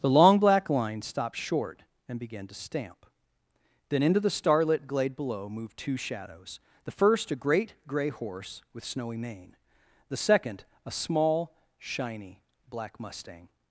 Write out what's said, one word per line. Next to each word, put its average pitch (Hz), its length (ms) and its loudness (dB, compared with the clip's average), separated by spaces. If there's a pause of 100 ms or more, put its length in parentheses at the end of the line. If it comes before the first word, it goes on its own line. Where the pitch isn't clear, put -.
The 139 80 2
long 175 300 8
black 196 280 6
line 110 360 -2
stopped - 340 -6
short 113 460 -4 (260)
and 120 100 -6
began 110 280 -10
to 104 80 -18
stamp. - 500 -10 (840)
Then 135 120 2
into 175 180 4
the 202 120 2
starlit 156 560 4
glade 135 280 0
below 110 320 -4
moved 110 300 -10
two 135 180 -4
shadows, 92 640 -10 (260)
the 147 60 -8
first 214 380 2
a 156 60 0
great 151 400 0 (100)
gray 143 240 -2
horse 104 540 -10 (100)
with 117 100 -12
snowy 117 340 -6
mane; 101 380 -12 (540)
the 131 80 -6
second, 123 480 0 (220)
a 123 40 -10
small, 160 600 0 (240)
shiny, 107 640 -10 (260)
black 113 320 -10
mustang. 87 520 -14 (180)